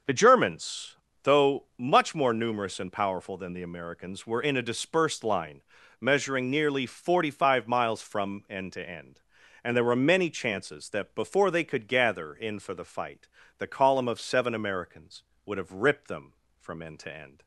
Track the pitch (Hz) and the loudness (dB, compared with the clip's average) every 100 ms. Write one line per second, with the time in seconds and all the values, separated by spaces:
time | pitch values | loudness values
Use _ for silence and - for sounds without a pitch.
0 | - 131 220 254 110 78 - - - - | -2 6 8 8 4 -2 -10 -12 -14 -20
1 | _ _ 135 143 139 139 _ - 123 220 | _ _ 4 6 6 2 _ -8 4 4
2 | 247 160 127 113 117 104 98 - 95 - | 4 0 0 2 -2 -2 -4 -6 -8 0
3 | 101 92 - 92 92 90 87 87 85 85 | 0 0 -6 -10 -8 -8 -8 -8 -10 -10
4 | 90 95 - 117 147 131 120 110 - 165 | -12 -12 -4 -2 0 -2 -2 -6 -2 0
5 | 156 - 113 95 78 71 _ - - _ | 0 -2 -2 -2 -2 -14 _ -20 -20 _
6 | 113 139 135 131 127 147 151 139 123 - | 2 2 2 -2 0 0 0 0 -6 -6
7 | - 208 160 - 147 131 110 123 117 107 | 0 2 0 2 2 2 2 0 2 -2
8 | - 104 98 101 _ 98 92 95 85 85 | -4 -4 -4 -6 _ -10 -8 -10 -12 -14
9 | 65 67 _ _ - - 120 123 120 123 | -18 -20 _ _ -20 -10 -2 2 2 4
10 | 139 185 170 - 123 98 - 76 - 104 | 4 4 2 -2 -4 -4 -8 -16 -8 -6
11 | 92 - 107 190 196 170 156 135 107 127 | -6 -6 -2 2 2 0 -2 -6 0 2
12 | 120 90 78 73 110 104 - 87 85 - | 2 0 -10 -8 -8 -8 -8 -10 -10 -8
13 | 80 71 _ - - _ 101 - 135 135 | -10 -12 _ -20 -20 _ -10 2 4 4
14 | 120 110 - 127 123 113 104 95 85 82 | 0 -4 0 0 0 -2 -2 -4 -6 -16
15 | 80 - _ _ - 98 85 92 135 143 | -20 -20 _ _ -8 -8 -6 2 2 2
16 | - 82 71 _ _ _ - 82 82 76 | -6 -12 -12 _ _ _ -12 -12 -12 -14
17 | 82 76 71 71 | -14 -14 -18 _